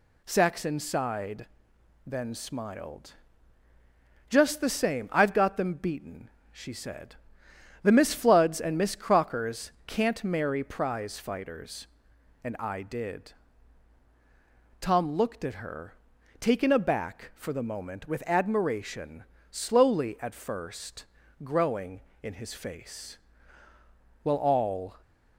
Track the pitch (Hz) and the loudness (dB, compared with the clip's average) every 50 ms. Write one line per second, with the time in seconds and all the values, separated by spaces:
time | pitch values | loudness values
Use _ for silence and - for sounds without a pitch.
0 | _ _ _ _ _ - - 202 180 170 170 - - 156 151 147 - - - 151 | _ _ _ _ _ 0 4 4 4 4 2 -2 -4 -4 -4 -4 -4 -2 -2 -2
1 | 131 120 110 107 101 98 107 - 117 - - _ _ _ _ _ _ _ _ _ | -2 -2 -2 -4 -4 -6 -8 -10 -12 -18 -20 _ _ _ _ _ _ _ _ _
2 | _ 131 131 131 123 117 117 - - - 147 123 110 107 95 92 82 80 73 - | _ -8 -6 -6 -6 -6 -8 -10 -10 -8 -8 -8 -8 -8 -10 -10 -10 -12 -14 -16
3 | - - - - - _ _ _ _ - _ _ _ _ _ - _ _ _ _ | -18 -20 -20 -20 -20 _ _ _ _ -20 _ _ _ _ _ -20 _ _ _ _
4 | _ _ _ _ _ _ - 277 302 285 294 - 302 262 - - - 196 147 123 | _ _ _ _ _ _ 6 6 6 6 2 -2 -2 -2 0 0 0 0 0 -2
5 | 104 - - 170 202 202 190 214 196 190 196 - 185 185 170 139 - 180 151 - | -4 0 4 4 4 6 6 4 4 4 2 -2 -2 -2 -2 -2 -4 -4 -4 -4
6 | - 82 82 - 107 - - _ _ - - - - 139 117 - - 127 - - | -10 -16 -16 -16 -18 -20 -20 _ _ -20 -20 -14 -12 -12 -12 -10 -10 -10 -10 -12
7 | 78 - - - - - - - - - - - - - - - - 202 220 262 | -14 -18 -20 -20 -20 -20 -20 -20 -20 -20 -20 -20 -20 -20 -20 0 4 8 8 8
8 | 302 - - - - 233 202 170 160 165 156 - - 165 160 160 196 202 - - | 8 6 2 2 6 8 10 10 8 6 2 -2 -4 -2 0 0 0 0 -2 -8
9 | - - 208 175 151 - - 120 113 113 113 - - - _ _ - - - 214 | 2 4 4 4 4 2 -4 -4 -4 -4 -6 -8 -12 -16 _ _ -16 -6 -2 0
10 | 220 226 226 - - 190 180 160 151 143 139 139 135 - - - 156 131 120 113 | 0 0 0 -2 -4 -2 0 0 0 0 0 -2 -4 -6 -4 -2 -2 -2 -2 -4
11 | 104 104 - - - - 98 95 95 - 123 - - - - - - _ _ _ | -6 -8 -10 -10 -8 -8 -6 -6 -8 -10 -12 -14 -14 -14 -14 -16 -16 _ _ _
12 | _ _ _ _ _ _ _ _ - 123 113 - 110 107 98 95 101 104 120 120 | _ _ _ _ _ _ _ _ -8 -8 -8 -6 -6 -6 -6 -6 -8 -8 -6 -6
13 | 113 101 - 104 - - - _ _ _ _ _ - - - _ _ _ _ _ | -6 -6 -8 -10 -14 -18 -20 _ _ _ _ _ -20 -20 -20 _ _ _ _ _
14 | _ _ _ _ _ _ _ _ _ _ _ - _ _ - _ - 185 185 180 | _ _ _ _ _ _ _ _ _ _ _ -20 _ _ -18 _ 0 4 4 4
15 | 175 151 147 165 226 233 - - - 135 107 98 110 - 78 78 85 - - _ | 4 2 2 0 0 0 0 -8 -8 -8 -8 -8 -10 -10 -10 -10 -12 -14 -18 _
16 | _ _ _ _ _ - _ - - 226 247 240 - 269 277 254 175 170 147 110 | _ _ _ _ _ -20 _ -2 2 2 4 4 4 4 4 4 4 2 0 0
17 | 85 90 - - - - - - - 165 139 135 120 113 107 101 90 92 92 104 | -2 -6 -10 -16 -20 -20 -20 -10 -8 -6 -4 -4 -4 -4 -4 -6 -6 -8 -10 -12
18 | - 151 156 147 - - 170 180 190 202 220 214 190 151 117 104 98 - - 113 | -6 -6 -6 -6 -2 0 0 2 2 2 0 0 0 0 -2 -4 -6 -8 -10 -10
19 | 82 76 78 87 104 - - - _ _ - - - - 214 240 262 269 226 165 | -12 -12 -14 -18 -18 -20 -20 -20 _ _ -12 -10 -6 2 6 6 8 8 6 0
20 | 135 113 104 - - 120 - - - - 110 92 85 85 - - - - - - | -2 -4 -6 -6 -8 -10 -10 -10 -8 -8 -6 -6 -8 -10 -12 -14 -16 -16 -16 -18
21 | - _ _ _ _ _ _ _ 151 131 143 165 170 151 113 101 95 90 92 98 | -20 _ _ _ _ _ _ _ -10 -2 0 2 2 2 0 -4 -6 -8 -12 -16
22 | - - _ _ - 107 95 87 120 - - - - 101 82 80 - - - - | -18 -20 _ _ -10 -10 -10 -10 -12 -12 -12 -10 -10 -12 -12 -12 -16 -16 -16 -14
23 | - - - _ _ _ _ _ - - - - - - - - _ - - _ | -14 -16 -18 _ _ _ _ _ -20 -20 -20 -20 -20 -20 -20 -20 _ -20 -20 _
24 | _ - _ _ _ 151 147 143 - 143 139 127 113 101 95 92 92 95 - - | _ -20 _ _ _ 0 0 2 4 2 4 4 2 0 -2 -4 -6 -10 -14 -20
25 | _ _ _ _ _ _ _ | _ _ _ _ _ _ _